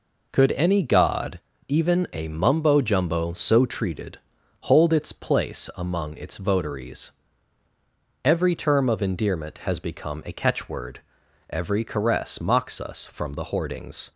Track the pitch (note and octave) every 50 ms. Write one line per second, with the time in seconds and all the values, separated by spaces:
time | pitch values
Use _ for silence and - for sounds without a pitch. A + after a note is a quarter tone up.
0 | _ _ _ _ _ _ - - C3+ B2+ - - D3+ F3+ G3+ G3+ D#3+ - - F#2
1 | E2+ D#2 D2+ - - C#2 C#2 - _ _ _ _ _ - C#3 D#3 D#3 E3+ F3 F3+
2 | F3+ - - E2 D#2+ D#2+ D#2 D#2 F2 A2+ D3 D#3+ D3+ D#3 C#3+ D3 B2+ A2 G#2 F#2+
3 | F2+ E2 E2+ E2 E2 E2+ E2+ - - - A2+ A#2 C3 B2 - - A#2 F2+ D#2 C#2+
4 | C#2 - - - _ _ _ _ _ _ _ _ - - C3 D#3 E3 E3 D#3+ D3+
5 | - - - _ - - D3 A2+ D#2+ A#1 - - - - - - F2 F2+ F2 E2+
6 | D#2 D2+ D2+ - - - - - F#2+ G2 G2 F#2 D#2 D2+ C#2+ C2+ C2 - - -
7 | - - _ _ _ _ _ _ _ _ _ _ _ _ _ _ _ _ _ _
8 | _ _ _ _ - B2+ F3 E3 F3 F3+ F3 - - D#3 D3 C#3 C3+ B2+ A2+ F#2+
9 | G#2 F#2+ F#2+ F2+ A2 G2+ F#2 D#2+ D2+ D2+ - - - F#2+ F2+ E2 - E2+ D#2 -
10 | - D#2 D2 D#2 - - - - - B2+ - - - - D#2+ C#2 B1 - - -
11 | _ _ _ _ _ _ _ _ _ - - E2 F2 F2+ G2+ G#2+ A2+ - - A2
12 | G#2 A#2 G#2 B1+ - - - - - F#2+ A#2 B2+ - - - - - - - -
13 | - - - - - C#2+ C#2+ D#2 D#2+ - - F#2 E2 C#2+ C#2 C2+ C2 C#2+ - -
14 | - - _